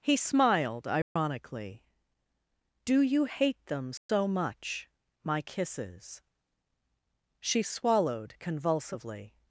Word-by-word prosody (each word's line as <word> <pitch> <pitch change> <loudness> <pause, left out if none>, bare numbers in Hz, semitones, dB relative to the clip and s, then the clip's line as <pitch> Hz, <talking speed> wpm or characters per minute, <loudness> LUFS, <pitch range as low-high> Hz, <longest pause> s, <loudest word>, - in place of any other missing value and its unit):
He 290 -1 +5
smiled 195 - +3
ironically. 140 - -3 1.0
"Do 265 +2 +5
you 285 +2 +4
hate 275 0 0
them 135 -3 -5
so 200 - 0
much, 185 -3 -3 0.3
my 155 -1 -1
kisses?" 120 - -7 1.2
She 230 - +2
swallowed 195 - +1
convulsively. 140 -10 -4
160 Hz, 90 wpm, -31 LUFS, -, 1.2 s, He